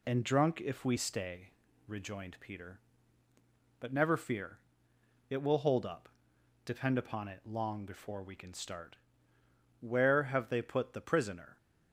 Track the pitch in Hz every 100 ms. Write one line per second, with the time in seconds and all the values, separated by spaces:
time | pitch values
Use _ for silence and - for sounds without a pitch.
0 | - 123 113 135 156 165 - 131 131 120
1 | - 110 92 87 95 _ _ _ - 104
2 | 95 101 92 - - 95 87 98 _ _
3 | _ _ _ _ _ _ _ _ 123 135
4 | 156 160 - 110 87 98 _ _ _ _
5 | _ _ _ 135 143 147 147 127 101 82
6 | - _ _ _ _ _ - 117 131 127
7 | - 110 104 92 110 113 110 107 98 -
8 | - 101 95 95 92 87 - 90 82 -
9 | _ _ _ _ _ _ _ _ 117 123
10 | 131 143 139 135 113 120 - 131 120 107
11 | - 165 110 87 76 - _ _ _